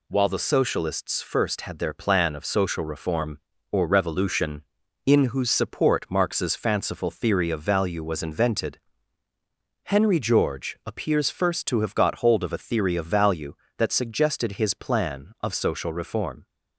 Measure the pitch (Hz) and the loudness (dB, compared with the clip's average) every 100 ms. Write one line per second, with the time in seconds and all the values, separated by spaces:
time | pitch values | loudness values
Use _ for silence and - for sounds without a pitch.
0 | _ 98 101 90 - 135 127 98 80 - | _ 2 2 2 0 2 2 0 -2 -4
1 | - - - 139 127 - - 82 80 - | -8 -10 -4 -2 -2 -4 -10 -4 -4 -4
2 | - 95 85 73 - 107 95 - 78 73 | 0 2 2 -2 -2 0 0 -2 -6 -4
3 | - 82 78 73 _ _ _ 101 85 98 | -2 -2 -2 -8 _ _ _ 0 4 2
4 | 85 80 98 - 80 73 _ _ _ _ | 2 -2 -2 -2 -4 -6 _ _ _ _
5 | - 143 131 131 123 - 113 - 151 87 | 4 4 4 0 -2 -2 -4 2 2 2
6 | - 95 90 - 87 - 117 104 - 90 | 0 0 0 0 -4 -2 -2 -2 -2 -4
7 | 87 - 117 95 85 78 82 98 95 85 | -6 -2 0 2 0 -2 0 0 0 -4
8 | 78 80 80 78 120 113 76 - _ _ | -4 -4 -4 0 0 0 -6 -10 _ _
9 | _ _ _ _ _ _ _ _ - 202 | _ _ _ _ _ _ _ _ 0 2
10 | 220 175 110 113 80 67 - - - - | 4 2 4 4 4 -2 -10 -12 -14 -10
11 | - 151 147 - 175 170 - 117 104 - | -2 0 0 -2 -2 -2 -2 0 0 2
12 | 87 - 120 110 85 82 - 113 95 87 | 2 4 2 2 0 -6 -2 0 2 0
13 | 82 101 104 85 71 - _ - 113 - | 0 2 4 2 -6 -12 _ -4 -2 0
14 | 117 113 151 - 113 95 107 - - 117 | -4 0 0 0 -4 0 -2 -2 -2 -2
15 | 85 69 80 - 110 - 90 80 85 82 | -2 -6 -12 -6 -6 -2 -2 -2 -4 -4
16 | 85 113 85 67 - _ _ | -4 -4 -4 -8 -20 _ _